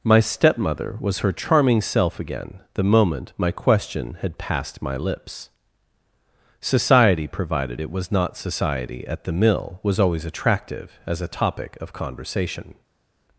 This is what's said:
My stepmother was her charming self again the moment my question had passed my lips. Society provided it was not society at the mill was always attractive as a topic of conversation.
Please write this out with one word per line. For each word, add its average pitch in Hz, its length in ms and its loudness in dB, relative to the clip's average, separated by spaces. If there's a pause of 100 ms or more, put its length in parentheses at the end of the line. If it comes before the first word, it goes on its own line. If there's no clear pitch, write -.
My 110 160 6
stepmother 104 800 0
was 98 200 -2
her 95 160 0
charming 131 480 4
self 95 380 0
again 58 400 -8 (140)
the 95 100 0
moment 98 520 4
my 87 160 0
question 87 720 0
had 90 160 -4
passed - 440 -6
my 67 140 -4
lips. - 540 -6 (1120)
Society 110 640 4
provided 71 540 -4
it 76 100 -6
was 92 220 -4
not 92 260 0
society 71 720 -4
at - 160 -6
the 85 80 -4
mill 90 500 2
was 98 160 0
always 87 260 2
attractive - 840 -4
as 85 120 -2
a 87 80 -4
topic - 540 -4
of - 120 -12
conversation. 80 840 -6 (600)